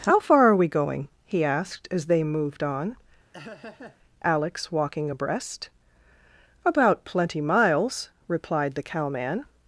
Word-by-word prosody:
"How 410 - +7
far 295 - +7
are 215 - +7
we 180 -3 +4
going?" 145 -2 -2 0.2
he 185 -7 -1
asked 150 +5 -3
as 175 -4 -3
they 170 -2 +3
moved 150 -1 -3
on, 145 - -4 1.3
Alex 165 +1 -1
walking 150 -1 -2
abreast. 140 - -6 0.9
"About 270 - +4
plenty 170 -3 -2
miles," 225 - +2 0.2
replied 155 -4 -2
the 145 - -4
cowman. 140 - -4
160 Hz, 125 wpm, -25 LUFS, 145-195 Hz, 1.3 s, How